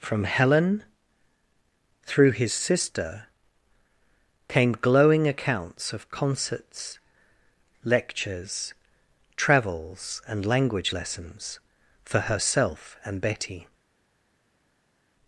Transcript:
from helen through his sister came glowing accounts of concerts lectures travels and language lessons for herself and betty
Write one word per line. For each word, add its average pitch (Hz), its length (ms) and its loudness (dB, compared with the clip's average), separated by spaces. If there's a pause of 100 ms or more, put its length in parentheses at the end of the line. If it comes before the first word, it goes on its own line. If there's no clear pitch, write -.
from 104 220 -2
helen 156 600 2 (1200)
through 139 260 6
his 113 220 -2
sister 104 760 -4 (1200)
came 123 240 4
glowing 151 540 4
accounts 123 680 -4
of - 160 -14
concerts - 880 -6 (880)
lectures - 920 -4 (600)
travels 92 920 0
and 104 200 -4
language 113 480 0
lessons - 680 -10 (440)
for - 180 0
herself 104 840 -2
and 98 160 -8
betty 101 480 -6 (1600)